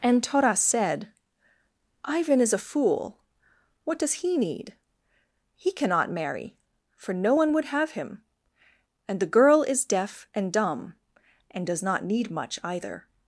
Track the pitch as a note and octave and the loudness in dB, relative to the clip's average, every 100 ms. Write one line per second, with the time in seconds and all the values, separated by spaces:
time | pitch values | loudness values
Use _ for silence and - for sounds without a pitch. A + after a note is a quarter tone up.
0 | B3 B3 A#3+ C#4 C4 F3+ - A#3 F#3+ D3 | 4 2 4 2 4 2 2 2 0 -2
1 | - _ _ _ _ _ _ _ _ _ | -6 _ _ _ _ _ _ _ _ _
2 | - D#4+ D#4 C4+ A3+ G3 - D4+ A#3 - | -4 -2 2 4 4 2 0 0 2 0
3 | - - _ _ _ _ _ _ - D#4+ | -4 -12 _ _ _ _ _ _ -6 -2
4 | D4 - F4+ F4 F3+ C3 - _ _ _ | -2 -2 -2 0 -2 -4 -12 _ _ _
5 | _ _ _ _ _ _ F#4 F#4+ F#3+ F3 | _ _ _ _ _ _ -6 -2 0 0
6 | - F3 D3+ B2 - _ _ _ _ _ | 0 -4 -6 -6 -10 _ _ _ _ _
7 | - F#3 G3+ C#4+ D#4 D4+ D4+ C#4+ D#4 - | -6 0 2 4 4 0 -2 -4 -4 -6
8 | C#3 - _ _ _ _ _ _ _ _ | -10 -12 _ _ _ _ _ _ _ _
9 | - G3 F3 A3+ C#4 D4+ - C4 - F#3+ | -8 -4 2 6 8 6 4 -2 0 0
10 | G3 - - - F#3+ F#3+ G3+ C3 F3+ - | -2 -10 -8 -4 0 0 0 -4 -10 -18
11 | _ _ _ _ _ F3+ E3+ E3+ F#3+ F#3 | _ _ _ _ _ -6 -4 -2 -2 -2
12 | E3+ A3+ G#3+ E3 B2+ - E3+ F3+ G3 F3+ | -2 -2 -2 -6 -8 -8 -8 -8 -8 -12
13 | _ _ | _ _